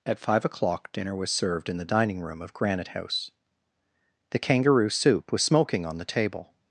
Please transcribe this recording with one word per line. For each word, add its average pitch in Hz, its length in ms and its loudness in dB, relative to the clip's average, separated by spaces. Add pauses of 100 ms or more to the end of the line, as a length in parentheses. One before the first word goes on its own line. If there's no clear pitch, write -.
At 113 140 -2
five 110 240 2
o'clock - 480 -2
dinner 98 240 -4
was 95 160 -4
served 87 380 -2
in 90 80 -4
the 87 80 -6
dining 104 360 0
room 80 200 -8
of 85 120 -12
Granite 95 360 -2
House. - 420 -8 (1000)
The - 80 0
kangaroo 127 500 4
soup - 420 2
was 107 120 0
smoking 143 420 2
on 80 120 -6
the 85 80 -8
table. 101 480 -4 (160)